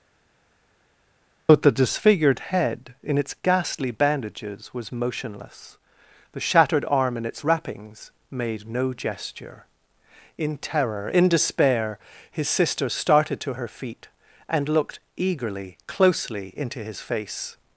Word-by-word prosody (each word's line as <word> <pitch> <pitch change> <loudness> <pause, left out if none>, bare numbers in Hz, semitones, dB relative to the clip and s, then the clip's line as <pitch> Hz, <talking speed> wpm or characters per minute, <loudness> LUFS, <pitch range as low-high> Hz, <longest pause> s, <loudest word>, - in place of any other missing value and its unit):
But 150 -1 +9
the 145 - +7
disfigured 150 - +4
head 135 -9 -1
in 145 -1 0
its 140 - -2
ghastly 175 -8 0
bandages 110 -6 -2
was 120 -3 -8
motionless; 120 -3 -7 0.6
the - - -8
shattered - - +4
arm 130 -3 +1
in 115 0 -4
its 145 - -8
wrappings 110 -9 -3 0.2
made 115 -4 -5
no 130 +3 -1
gesture. 125 - -8 0.7
In 150 -2 -3
terror, 115 -11 -2
in 180 0 +5
despair, 120 -9 +2 0.3
his - - -2
sister - - +1
started 150 0 +3
to 135 -4 -4
her 120 -1 -6
feet, 120 +1 -11 0.4
and 150 -3 -1
looked 155 -1 0 0.2
eagerly, 115 - -4
closely, 115 - +1
into 130 -4 -6
his 110 -1 -8
face. 110 -4 -5
130 Hz, 120 wpm, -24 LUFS, 115-150 Hz, 0.7 s, But